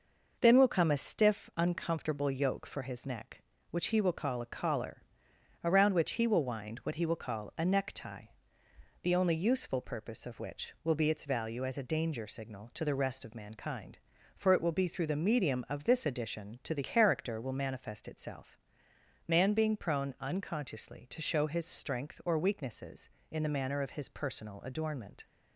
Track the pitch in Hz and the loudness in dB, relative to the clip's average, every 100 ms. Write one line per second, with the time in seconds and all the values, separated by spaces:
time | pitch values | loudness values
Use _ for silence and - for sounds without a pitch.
0 | _ _ _ _ 220 247 262 - 165 143 | _ _ _ _ 8 10 8 6 4 4
1 | - - 214 202 - - 175 175 - 165 | 0 4 4 4 -6 0 0 0 -2 -2
2 | - 147 143 135 139 - - - 127 123 | -2 0 0 2 0 0 -6 -8 -6 -6
3 | 139 117 - - _ _ _ 170 - 220 | -6 -6 -8 -20 _ _ _ -4 0 2
4 | 190 - 143 123 120 - 170 143 - - | 2 0 -2 -2 -4 -4 0 0 -2 -10
5 | _ _ _ _ _ _ 170 190 202 180 | _ _ _ _ _ _ 2 6 6 4
6 | 151 - 233 196 127 113 104 117 - 151 | 0 0 2 4 2 -4 -6 -6 -6 -2
7 | 165 165 - 110 104 - 175 196 - - | 0 0 -2 -4 -6 -2 2 2 0 -8
8 | 104 101 107 - _ _ _ - - _ | -8 -12 -16 -20 _ _ _ -20 -20 _
9 | 180 175 180 160 196 262 - 127 - 117 | 2 4 4 2 2 2 0 -4 -2 -8
10 | - 110 123 - 101 - - - 160 151 | -6 -8 -8 -6 -8 -6 -12 -6 -2 2
11 | 151 156 143 123 113 117 131 135 127 156 | 2 0 0 -2 0 -2 -4 -4 -2 0
12 | 165 135 107 - 110 101 107 - 147 135 | 0 -2 -6 -8 -8 -10 -10 -4 0 2
13 | 135 - 117 113 104 107 151 120 - - | 0 -2 -8 -10 -10 -8 -6 -6 -8 -16
14 | _ _ - - 196 185 170 165 180 - | _ _ -20 0 4 4 4 2 0 0
15 | 156 147 175 240 175 127 - 143 180 247 | 0 2 2 4 2 0 -2 -2 2 2
16 | 151 123 113 - 101 120 - 147 131 233 | 2 -2 -6 -6 -10 -12 -4 -4 0 4
17 | 208 135 - 110 127 135 135 131 - 107 | 4 4 -2 -4 -4 -2 -2 -4 -8 -8
18 | - - - 87 - - _ _ _ _ | -10 -10 -10 -10 -16 -20 _ _ _ _
19 | _ _ - 165 196 208 220 214 - 143 | _ _ 2 4 4 4 2 0 0 0
20 | 139 - 131 180 - 156 143 113 - - | -2 -4 -4 -4 -4 -6 -6 -8 -10 -12
21 | 123 - - 156 147 165 - - - 123 | -10 -6 -2 0 0 -2 -2 -4 -2 -4
22 | 147 - - 160 180 208 131 - 82 - | -6 -6 -2 2 2 0 -6 -8 -10 -10
23 | - _ _ 156 156 143 131 143 139 - | -14 _ _ -2 0 0 -2 -2 -4 -4
24 | 135 - 139 - 107 98 - 139 156 147 | -8 -4 -6 -4 -8 -8 -8 -4 -4 -4
25 | 98 - - _ _ | -8 -12 -18 _ _